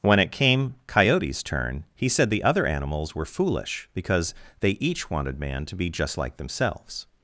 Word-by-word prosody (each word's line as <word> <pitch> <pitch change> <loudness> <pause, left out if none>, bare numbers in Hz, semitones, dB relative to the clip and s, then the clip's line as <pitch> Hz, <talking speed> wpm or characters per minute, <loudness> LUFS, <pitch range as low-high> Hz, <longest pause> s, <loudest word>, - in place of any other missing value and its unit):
When 105 -1 +7
it 95 - +4
came 130 -1 +4
Coyote's 65 - +4
turn, 60 +5 -4
he 130 - 0
said 125 0 +4
the 105 -1 0
other - - +4
animals 75 +1 -3
were 80 - -4
foolish 80 - -3
because 90 -2 -1 0.3
they 100 - +4
each 150 - -2
wanted 70 -4 -4
man 70 0 -5
to - - -10
be 90 -1 -2
just - - -3
like - - -5
themselves. 65 +1 -4
85 Hz, 180 wpm, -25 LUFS, 70-105 Hz, 0.3 s, When